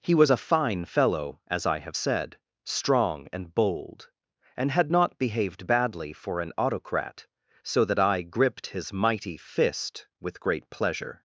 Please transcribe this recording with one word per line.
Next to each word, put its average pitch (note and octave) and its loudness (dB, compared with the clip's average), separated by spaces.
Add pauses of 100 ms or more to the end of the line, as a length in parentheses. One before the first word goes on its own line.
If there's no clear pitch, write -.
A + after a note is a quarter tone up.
He F3 4
was D3+ 8
a B2+ 4
fine A#2 0
fellow, E2 0
as F2 -2
I D#2 0
have D#2+ -10
said, F#2 -4 (260)
strong F#2+ 0
and F2+ -10
bold, F#2 -2 (440)
and C3+ -2
had D3+ 2
not F3 2
behaved G#2 -2
badly G#2 0
for F2 -6
an E2 -4
autocrat, G2+ -4 (360)
so A#2+ 2
that G2 0
I F#2+ 2
gripped A2+ 0
his F2+ -8
mighty G2 -2
fist - -2 (120)
with F2 -8
great E2+ -2
pleasure. - -6 (120)